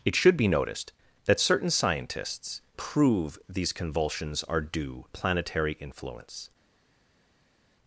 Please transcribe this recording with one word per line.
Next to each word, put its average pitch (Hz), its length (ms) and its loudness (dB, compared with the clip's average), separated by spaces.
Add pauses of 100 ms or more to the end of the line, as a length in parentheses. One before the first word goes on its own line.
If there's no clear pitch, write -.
It 98 120 0
should 180 220 6
be 110 100 4
noticed 67 440 0 (340)
that 101 140 4
certain - 320 2
scientists - 880 -4 (100)
prove 104 760 2
these 90 240 -2
convulsions 78 720 -2
are 80 180 0
due 71 480 -6
planetary 85 720 -2
influence. - 680 -12 (1400)